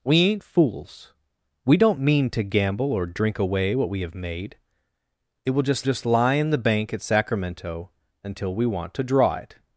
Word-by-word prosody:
We 145 +5 +4
ain't 200 +2 +2
fools; 155 - -1 0.5
we 140 +5 +7
don't 220 -3 +4
mean 140 -2 +2
to 110 - -2
gamble 100 +7 0
or 90 -4 -1
drink 105 +5 -2
away 95 0 0
what 135 - 0
we 100 -1 -5
have 85 +1 -8
made; 90 +2 -8 0.9
it 130 - 0
will 140 +2 +1
just 135 -1 -1
just 130 -3 -2
lie 120 +3 +3
in 150 +2 +1
the 150 - +2
bank 110 -1 0
at - - -6
Sacramento 90 -5 -2 0.3
until 100 -2 -6
we 120 - 0
want 90 -6 -4
to 135 - -2
draw 130 +1 +3
it. - - -14
110 Hz, 190 wpm, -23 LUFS, 95-135 Hz, 0.9 s, we